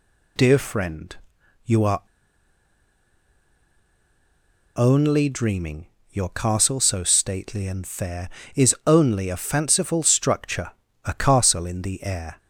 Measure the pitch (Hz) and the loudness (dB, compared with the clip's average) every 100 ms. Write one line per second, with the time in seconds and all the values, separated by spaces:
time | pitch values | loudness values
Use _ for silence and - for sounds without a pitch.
0 | _ _ _ - 127 139 - 110 90 78 | _ _ _ 2 4 4 2 -6 -6 -8
1 | 85 - - _ _ _ - 113 104 101 | -14 -18 -20 _ _ _ 0 2 2 -2
2 | _ _ _ _ _ _ _ _ _ _ | _ _ _ _ _ _ _ _ _ _
3 | _ _ _ _ _ _ _ _ _ _ | _ _ _ _ _ _ _ _ _ _
4 | _ _ _ _ _ _ _ - 123 139 | _ _ _ _ _ _ _ 2 4 6
5 | 147 147 147 127 113 95 80 76 - _ | 4 2 0 0 -2 -2 -6 -10 -16 _
6 | _ 104 90 - 113 107 - 135 - 95 | _ -6 -6 -2 0 2 0 0 -2 -2
7 | 90 - - 95 - 110 95 95 87 - | -2 -2 -2 -8 -8 -6 -6 -6 -10 -8
8 | 92 87 90 - - - 131 - - 160 | -8 -8 -10 -14 -8 2 2 2 4 6
9 | 139 101 95 90 - 147 156 - 180 170 | 4 0 -4 -6 -4 -4 0 -2 0 0
10 | 156 - - 104 - - 87 _ _ _ | 2 2 0 -2 -4 -8 -8 _ _ _
11 | - - - 131 - 90 87 90 98 95 | -10 0 4 4 4 0 -4 -6 -6 -6
12 | 98 90 82 - | -6 -6 -10 -16